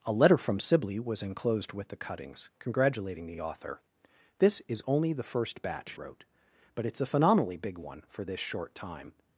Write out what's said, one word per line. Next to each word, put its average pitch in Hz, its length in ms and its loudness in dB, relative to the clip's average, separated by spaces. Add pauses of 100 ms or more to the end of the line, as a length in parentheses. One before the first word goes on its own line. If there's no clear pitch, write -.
A 113 100 -2
letter 147 240 8
from 101 220 -2
Sibley 104 400 2
was 117 220 -4
enclosed 104 520 -2
with 98 160 -8
the - 60 -10
cuttings, 71 600 -10
congratulating 113 720 -2
the 82 100 -10
the 82 100 -8
author. 78 400 -8 (580)
"This 202 300 6
is 113 180 -4
only 156 280 2
the 127 100 -4
first - 380 -4
batch," 80 320 -6
wrote, 71 320 -14 (480)
"but 110 120 -4
it's 117 160 -4
a 131 100 -2
phenomenally 147 460 6
big 90 200 -8
one 73 300 -12
for - 160 -8
this 90 160 -6
short - 340 -6
time. 78 380 -10 (260)